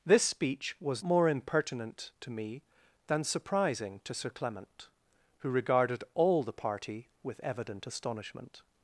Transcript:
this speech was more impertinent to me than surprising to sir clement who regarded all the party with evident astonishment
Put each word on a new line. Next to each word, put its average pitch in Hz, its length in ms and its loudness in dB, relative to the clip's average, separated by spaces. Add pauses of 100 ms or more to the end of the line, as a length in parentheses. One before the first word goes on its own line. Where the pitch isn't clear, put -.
this 202 200 8
speech - 560 -2
was 143 260 -4
more 175 240 6
impertinent 131 840 -2 (100)
to 131 100 -10
me 110 320 -8 (460)
than 156 140 2
surprising 135 840 -2
to 127 100 -8
sir - 160 -6
clement - 580 -8 (500)
who 135 120 -4
regarded 127 520 4 (120)
all 165 280 4
the 110 100 -6
party 107 560 -6 (140)
with 123 200 -8
evident 113 440 -8
astonishment - 760 -8 (200)